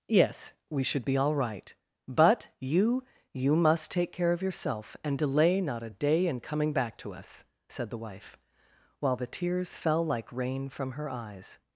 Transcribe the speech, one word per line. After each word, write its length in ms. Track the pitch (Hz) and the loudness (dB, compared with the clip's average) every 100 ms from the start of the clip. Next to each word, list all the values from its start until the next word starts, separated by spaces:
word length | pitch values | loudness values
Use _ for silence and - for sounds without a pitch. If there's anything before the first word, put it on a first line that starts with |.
| - | 4
"Yes, 460 | 214 117 - - _ _ | 4 4 0 -18 _ _
we 140 | 147 | -2
should 220 | 131 139 | 0 0
be 120 | 120 135 | 0 2
all 180 | 143 | 2
right, 380 | 151 120 104 - - _ _ - | 0 -2 -4 -12 -20 _ _ -4
but 400 | 127 165 233 - _ | 6 6 6 -2 _
you, 440 | 131 165 220 254 - _ _ | 0 2 4 0 -4 _ _
you 220 | 131 131 | 0 2
must 360 | 160 165 165 - | 6 4 4 0
take 200 | 180 175 | -2 -2
care 220 | - 175 | -2 0
of 80 | 170 | 0
yourself 560 | 190 - 156 110 - - | -2 -4 -4 -4 -8 -8
and 140 | 151 135 | -4 0
delay 440 | 147 139 165 190 | 2 4 4 4
not 220 | 170 120 | 0 -4
a 60 | 113 | -8
day 400 | 101 147 160 180 | -2 2 2 2
in 120 | 127 | -2
coming 320 | - 151 151 | -2 0 2
back 260 | 143 117 - | 0 -2 -6
to 120 | 107 | -12
us," 320 | 92 - - - _ _ | -10 -14 -18 -20 _ _
said 220 | - 113 | -8 -6
the 80 | 110 | -6
wife, 400 | 113 95 - - _ _ _ _ _ _ | -8 -12 -18 -20 _ _ _ _ _ _
while 180 | 139 123 | -2 0
the 80 | |
tears 500 | 127 - 175 180 180 | -4 -4 -2 -2 -4
fell 300 | - 160 160 | -2 0 2
like 260 | 165 120 - | 0 -2 -4
rain 380 | 120 127 135 135 | -4 -4 -4 -6
from 220 | - 131 | -6 -6
her 180 | 127 151 | -6 -8
eyes. 480 | 127 110 98 - - _ | -8 -10 -12 -16 -20 _